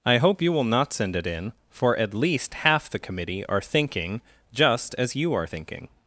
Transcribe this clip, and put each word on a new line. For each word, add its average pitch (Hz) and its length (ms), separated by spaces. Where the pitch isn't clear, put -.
I 120 140
hope 175 240
you 170 100
will 151 120
not 120 300
send 95 220
it 85 120
in. 87 260
For 120 280
at 104 160
least 135 400
half 156 240
the 104 100
Committee 92 460
are 98 160
thinking 110 600
just 123 460
as 123 180
you 156 180
are 85 140
thinking. - 440